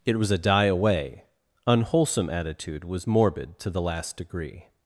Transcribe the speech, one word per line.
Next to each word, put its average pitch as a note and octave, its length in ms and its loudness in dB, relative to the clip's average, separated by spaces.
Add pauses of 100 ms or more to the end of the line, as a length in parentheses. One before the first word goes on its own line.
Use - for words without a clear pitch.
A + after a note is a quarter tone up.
It A2+ 140 0
was G#2+ 140 2
a G2 60 4
die G2 280 4
away, F2+ 600 0 (420)
unwholesome A#2 600 2
attitude D#2+ 560 -6
was F2 220 -8
morbid G2+ 540 2
to - 100 -6
the F2 140 -2
last E2 340 -6
degree. F2 480 -10 (200)